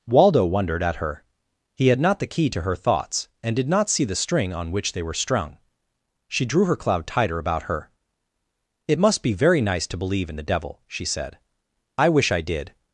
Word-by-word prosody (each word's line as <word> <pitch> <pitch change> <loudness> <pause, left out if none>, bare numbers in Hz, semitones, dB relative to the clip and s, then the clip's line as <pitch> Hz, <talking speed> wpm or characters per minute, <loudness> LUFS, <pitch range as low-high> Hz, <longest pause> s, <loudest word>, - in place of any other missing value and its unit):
Waldo 130 - +7
wondered 90 -2 -1
at 85 -1 0
her. 75 -2 -6 0.5
He 130 -1 +4
had 125 0 +4
not 190 +6 +3
the - - -4
key 160 -4 0
to 100 - -5
her 90 +1 -2
thoughts, - - -1 0.2
and 115 0 -2
did 130 +2 -1
not 205 +4 +3
see - - +3
the - - -4
string 155 - 0
on 85 -1 -7
which 100 +2 -2
they 90 - -5
were 80 0 -7
strung. - - -2 0.7
She - - -1
drew 155 - +3
her 165 -5 +1
cloud 85 - -2
tighter 85 - 0
about 85 -1 -3
her. - - -6 1.0
"It 150 - +3
must 210 +4 +4
be 120 -5 0
very 160 - +4
nice 90 -7 0
to 95 - -8
believe 95 -2 -3
in 75 - -11
the 75 - -8
devil," - - -4
she - - -7
said; - - -4 0.6
"I 155 +4 +6
wish 145 -7 +4
I 85 - +1
did. 80 - -6
100 Hz, 215 wpm, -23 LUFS, -, 1.0 s, Waldo